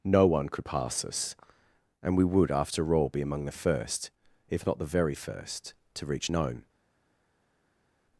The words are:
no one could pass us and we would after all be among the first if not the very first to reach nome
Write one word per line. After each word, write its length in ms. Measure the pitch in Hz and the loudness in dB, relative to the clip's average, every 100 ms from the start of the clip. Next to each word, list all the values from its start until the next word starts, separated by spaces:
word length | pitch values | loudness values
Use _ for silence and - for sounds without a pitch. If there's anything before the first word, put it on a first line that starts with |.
no 220 | 98 98 | 6 6
one 240 | 95 78 71 | 8 4 -2
could 160 | - | -6
pass 400 | - 73 62 - | -4 -4 -4 -6
us 300 | - - - - - _ _ _ _ _ | -6 -8 -8 -10 -20 _ _ _ _ _
and 160 | - 92 | 0 2
we 60 | |
would 260 | 92 95 80 | 4 4 4
after 460 | 71 71 - 80 | 2 0 -2 2
all 140 | 80 69 | 2 2
be 120 | 71 | -2
among 240 | 71 71 | -4 -4
the 60 | 71 | -6
first 580 | - 90 71 57 - - _ _ _ _ | -2 0 0 -2 -8 -10 _ _ _ _
if 160 | 87 | -4
not 140 | - - | -2 -4
the 60 | |
very 300 | 78 87 80 | -2 0 0
first 600 | 69 - - - - - - _ | -2 -10 -10 -10 -12 -14 -20 _
to 140 | - 71 | -12 -6
reach 240 | 69 - | -6 -2
nome 340 | 82 71 60 - _ _ _ _ _ _ _ _ _ _ _ _ _ _ | -2 -2 -4 -16 _ _ _ _ _ _ _ _ _ _ _ _ _ _